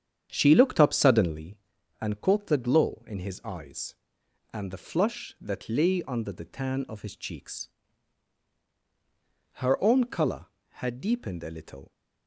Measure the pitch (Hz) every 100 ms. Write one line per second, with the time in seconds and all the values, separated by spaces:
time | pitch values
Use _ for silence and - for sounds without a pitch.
0 | _ _ _ - 143 170 262 - 151 -
1 | 135 113 87 78 80 104 _ _ _ _
2 | 107 104 - 208 - 143 120 151 101 -
3 | - 98 95 90 113 90 71 - - _
4 | _ _ _ _ _ 107 98 92 - 160
5 | 226 - - - 107 98 - 120 175 185
6 | - 120 110 87 85 - 131 131 - 107
7 | 107 - - 78 - - - _ _ _
8 | _ _ _ _ _ _ _ _ _ _
9 | _ _ _ _ _ - 127 135 208 262
10 | 247 - 143 69 - _ _ - 127 123
11 | 185 240 113 90 82 80 - 69 - _
12 | _ _